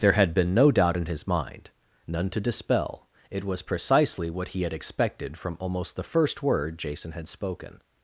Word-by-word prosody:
There 100 Hz, -2 st, +7 dB
had 95 Hz, -4 st, +4 dB
been 90 Hz, 0 st, +2 dB
no 140 Hz, +5 st, +8 dB
doubt 90 Hz, -7 st, +4 dB
in 85 Hz, -2 st, -1 dB
his 80 Hz, -3 st, -5 dB
mind, -, -, -3 dB, 0.4 s
none 85 Hz, +3 st, -2 dB
to 110 Hz, -, -2 dB
dispel. 115 Hz, 0 st, 0 dB, 0.2 s
It 100 Hz, -1 st, -5 dB
was 95 Hz, -2 st, -2 dB
precisely 85 Hz, -1 st, +2 dB
what 90 Hz, +2 st, -5 dB
he 95 Hz, -, -4 dB
had 85 Hz, -, -2 dB
expected 80 Hz, -, -2 dB
from 90 Hz, -2 st, -6 dB
almost 90 Hz, 0 st, -4 dB
the -, -, -5 dB
first 160 Hz, -2 st, +1 dB
word 80 Hz, -, 0 dB
Jason 80 Hz, 0 st, -5 dB
had 80 Hz, -1 st, -9 dB
spoken. 95 Hz, -4 st, -8 dB
90 Hz, 195 wpm, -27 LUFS, 85-100 Hz, 0.4 s, no